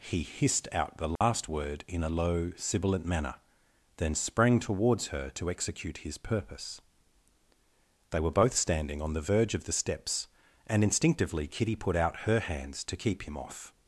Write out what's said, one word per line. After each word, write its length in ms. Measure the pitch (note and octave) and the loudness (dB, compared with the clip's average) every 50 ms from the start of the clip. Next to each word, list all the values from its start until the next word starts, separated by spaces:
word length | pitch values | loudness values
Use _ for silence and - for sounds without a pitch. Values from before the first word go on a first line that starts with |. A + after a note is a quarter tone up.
| - | -4
He 200 | - - F2 D2 | -2 -2 -2 -2
hissed 440 | - - - D3 C3 - - - - | -4 -2 2 2 2 2 0 -2 -2
out 260 | - E2+ D2+ - - | -2 -2 -2 -2 -4
the 100 | - E2 | -4 -2
last 420 | D#2 D#2+ - G#2+ A#2 A2+ - - | -2 0 2 2 2 2 0 -4
word 360 | - D#2 D2+ D2 C#2+ D2 D2 - | -4 -4 -2 -2 -2 -6 -6 -8
in 180 | - F2 E2+ D#2+ | -6 -2 -2 0
a 60 | D#2+ | 0
low, 420 | E2 E2+ E2+ E2+ F2 E2+ E2+ F2 - | 0 2 2 2 2 0 0 -2 -6
sibilant 500 | - - - - G2 F2 G2 F#2+ F#2 D#2+ | -6 -4 -2 -2 0 2 2 0 0 0
manner, 300 | F2 F2+ D#2+ D2+ C2 - - _ _ _ _ _ _ _ _ _ _ _ | 0 0 0 0 -4 -6 -10 _ _ _ _ _ _ _ _ _ _ _
then 180 | - E2+ D#2 D2+ | -2 0 0 0
sprang 460 | - - - _ - A2+ A#2+ B2 A2+ | 0 -2 -2 _ 4 6 6 6 4
towards 460 | - - G2+ F#2+ G#2+ A#2+ A#2+ - - | 2 0 -2 2 4 2 2 2 0
her 220 | - - C#2+ C2+ C2+ | -6 -6 -6 -6 -6
to 200 | - - F2 E2+ | -8 -4 -4 -4
execute 480 | F2+ - - - D#2 - - F2+ D#2 - | -2 -2 -4 -6 -6 -6 -8 -8 -8 -8
his 180 | - D#2 D2 | -10 -10 -10
purpose. 640 | - - - A2+ G#2 F2 - - - - - - - _ _ _ _ _ _ _ _ _ _ _ _ _ _ _ _ _ _ _ _ _ _ _ _ _ _ | -10 -4 -2 -2 -2 -2 -6 -14 -14 -12 -12 -14 -16 _ _ _ _ _ _ _ _ _ _ _ _ _ _ _ _ _ _ _ _ _ _ _ _ _ _
They 100 | - D#2+ | 0 2
were 100 | D#2+ E2 | 2 4
both 220 | D2+ G2 G#2+ C3 - | 6 6 4 6 4
standing 480 | - - - E2+ D#2 D2+ C#2+ D2 D2 | 0 2 2 2 2 0 -2 -4 -4
on 120 | D#2 D#2 D#2 | -2 -2 -2
the 80 | D#2+ | -2
verge 320 | D#2 F2 G2+ G#2+ A#2 G#2+ - | 2 4 4 4 4 2 0
of 120 | G#2 - | -4 -4
the 80 | - - | -2 -4
steps, 560 | - - - E2 - - - - - - _ _ _ _ _ _ _ _ | -2 -2 -2 -4 -4 -4 -6 -6 -6 -6 _ _ _ _ _ _ _ _
and 180 | - A2+ G#2 G#2+ | 0 2 4 4
instinctively 640 | G2+ - - - E3 D#3+ - - D#2+ - D#2+ D2+ | 4 4 4 4 2 4 2 0 0 0 -4 -4
Kitty 280 | D2 - - A#2 A2 A2 | -4 -2 -2 0 0 -2
put 220 | - - G2 E2+ | -2 0 0 2
out 240 | E2+ E2 E2 - - | 4 2 2 0 -2
her 180 | - A2 A2 A2+ | 0 2 2 2
hands 460 | - - E2 C#2+ C2+ C#2 C2+ - - | 0 -2 -6 -6 -6 -10 -10 -10 -8
to 100 | - - | -8 -8
keep 280 | - - A2+ F2+ - - | -2 -2 -2 -2 -2 -6
him 140 | - D2 | -8 -8
off. 360 | C#2+ C2 - - - - - _ _ _ | -8 -8 -10 -12 -14 -16 -18 _ _ _